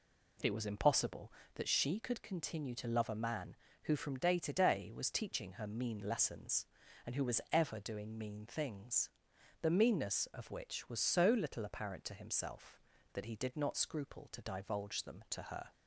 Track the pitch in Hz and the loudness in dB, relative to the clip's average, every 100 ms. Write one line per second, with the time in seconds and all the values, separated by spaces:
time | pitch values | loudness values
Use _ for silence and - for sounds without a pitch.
0 | _ _ _ - 123 107 104 104 147 - | _ _ _ -2 0 0 -2 4 4 4
1 | 117 67 - - - - - - - 214 | 0 -4 -12 -16 -14 -6 0 2 2 0
2 | - 240 - 180 - 160 139 120 117 117 | -2 -4 -2 -4 -2 -2 -2 -2 2 2
3 | 117 107 117 110 87 - - - - 147 | 2 0 -2 -2 -6 -12 -20 -8 0 0
4 | - 131 175 180 156 139 180 98 92 117 | 0 0 2 2 0 4 6 4 -2 -4
5 | 151 - 214 - 92 87 104 110 123 107 | -4 -2 -2 -4 -6 -6 -4 0 0 0
6 | 101 113 - 87 87 - - - - - | -2 0 0 -2 -2 -2 -2 -18 -20 -10
7 | - 123 127 117 - 160 156 107 - 107 | -4 0 2 0 2 4 4 0 -4 -4
8 | 107 110 107 104 104 - 143 98 117 - | -4 -4 -4 -6 -6 -4 -4 -6 -2 0
9 | - _ _ _ - - 160 180 240 196 | 0 _ _ _ -20 -2 2 6 6 6
10 | 104 - - - - 95 - - - 120 | 2 0 -2 -6 -6 -6 -6 -8 -6 -2
11 | - - 180 240 165 - 104 - 104 95 | 2 6 6 6 2 -2 -4 -4 -4 -4
12 | - 98 101 101 85 - - - - - | -8 -8 -2 -2 -2 -6 -14 -20 -20 -20
13 | _ - 113 110 127 151 143 - - 156 | _ -6 -4 -2 -2 0 0 0 0 0
14 | 139 - - - 110 98 - 104 101 - | -4 -8 -12 -10 -6 -6 -2 -2 0 -6
15 | - 71 - - - 87 - _ | -6 -12 -8 -8 -6 -6 -8 _